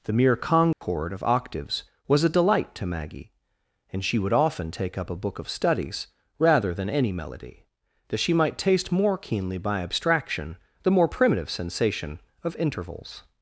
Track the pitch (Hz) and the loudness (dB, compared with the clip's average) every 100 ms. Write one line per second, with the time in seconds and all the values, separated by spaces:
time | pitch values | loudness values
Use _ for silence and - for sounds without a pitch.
0 | - 110 131 117 - 165 165 - - 85 | 0 4 4 4 2 4 4 2 -2 -2
1 | 82 95 - 123 - 80 71 - - _ | -4 -2 0 0 0 -8 -6 -8 -10 _
2 | - 143 160 175 175 202 - - 92 85 | 0 2 4 4 4 2 0 -6 -4 -4
3 | 76 67 - _ _ _ _ _ _ 95 | -6 -10 -16 _ _ _ _ _ _ -6
4 | 90 117 95 117 156 - 82 - 92 - | -2 -2 2 4 2 0 -8 -4 -4 -4
5 | 90 87 104 - - - 175 131 71 - | -6 -4 -4 -6 -10 -2 0 0 -2 -8
6 | - _ _ _ 160 147 98 87 98 143 | -14 _ _ _ 4 4 2 -2 -2 0
7 | 120 87 76 62 62 - _ _ _ _ | 0 -2 -6 -10 -14 -18 _ _ _ _
8 | _ 110 - 165 151 - 196 185 - 180 | _ -4 2 2 2 0 2 2 2 2
9 | 202 190 - 107 92 92 104 101 87 - | 2 0 -2 -2 -2 -2 -2 -2 -2 -2
10 | 165 165 - - 78 - _ _ 190 190 | 0 0 0 -8 -6 -12 _ _ 2 4
11 | 165 - 254 107 85 - 87 - 113 - | 2 4 2 2 -2 -6 -6 0 0 0
12 | 73 78 _ _ 170 - 160 - 85 - | -8 -10 _ _ -8 -2 -2 -2 -10 -12
13 | - - _ _ | -14 -20 _ _